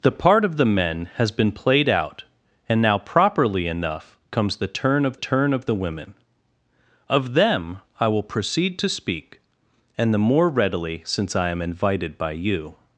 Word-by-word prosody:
The -, -, +5 dB
part 200 Hz, +6 st, +5 dB
of 180 Hz, -7 st, -1 dB
the 145 Hz, -, +4 dB
men 85 Hz, -5 st, 0 dB
has 115 Hz, -3 st, +1 dB
been 110 Hz, -2 st, +1 dB
played 135 Hz, +7 st, +3 dB
out, -, -, 0 dB, 0.4 s
and 115 Hz, 0 st, +2 dB
now 105 Hz, -2 st, +4 dB
properly 115 Hz, -, +2 dB
enough 85 Hz, -2 st, -6 dB
comes 105 Hz, -4 st, -1 dB
the 100 Hz, -, -4 dB
turn 135 Hz, +7 st, +1 dB
of 130 Hz, -1 st, -4 dB
turn 135 Hz, +1 st, 0 dB
of 130 Hz, -1 st, -4 dB
the 115 Hz, -, +1 dB
women. 90 Hz, -5 st, -7 dB, 0.9 s
Of 130 Hz, -2 st, 0 dB
them 90 Hz, -, +2 dB, 0.2 s
I 115 Hz, -, +3 dB
will 105 Hz, -1 st, 0 dB
proceed 165 Hz, -, -2 dB
to 200 Hz, -, 0 dB
speak, 100 Hz, -, -6 dB, 0.6 s
and 115 Hz, -2 st, +2 dB
the 105 Hz, 0 st, +2 dB
more 155 Hz, +9 st, +4 dB
readily 90 Hz, -, -2 dB
since 100 Hz, +2 st, -3 dB
I 90 Hz, -1 st, 0 dB
am 85 Hz, 0 st, -5 dB
invited 85 Hz, -1 st, -3 dB
by 80 Hz, -1 st, -4 dB
you. 85 Hz, -2 st, -4 dB
105 Hz, 175 wpm, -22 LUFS, 90-130 Hz, 0.9 s, The